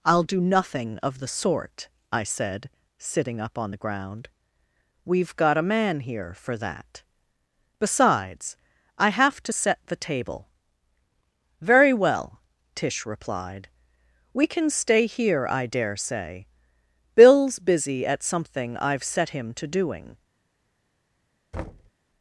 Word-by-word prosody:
"I'll 170 +2 +5
do 185 +3 -2
nothing 180 - -1
of 135 -1 -5
the 130 - -9
sort," - - -4 0.2
I - - -1
said, - - -6 0.3
sitting 125 -8 -4
up 110 +2 -9
on 110 -4 -5
the 100 0 -13
ground. 100 0 -9 0.8
"We've 180 -1 -1
got 155 -2 +3
a 155 - +2
man 200 -5 0
here 110 -9 -9
for 120 +3 -8
that. - - -11 0.8
Besides, 95 -5 +1 0.4
I 205 - +4
have 265 +6 +2
to 230 - -5
set 205 -3 0
the 175 - -6
table." 135 -7 -7 1.1
"Very 260 - +8
well," 190 -6 -2 0.3
Tish - - -4
replied, 95 -3 -10 0.7
"we 290 +5 +3
can 325 -2 -1
stay 230 -5 +3
here, 200 - -1
I 130 -1 -2
dare 110 -4 -4
say. 100 -4 -7 0.7
Bill's 260 +1 +10
busy 145 -8 -1
at 140 0 -2
something 135 -9 -4
I've 140 -2 -2
set 170 -3 -1
him 120 -7 -9
to 160 - -8
doing." 175 -3 -5
145 Hz, 125 wpm, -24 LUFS, 115-190 Hz, 1.1 s, Bill's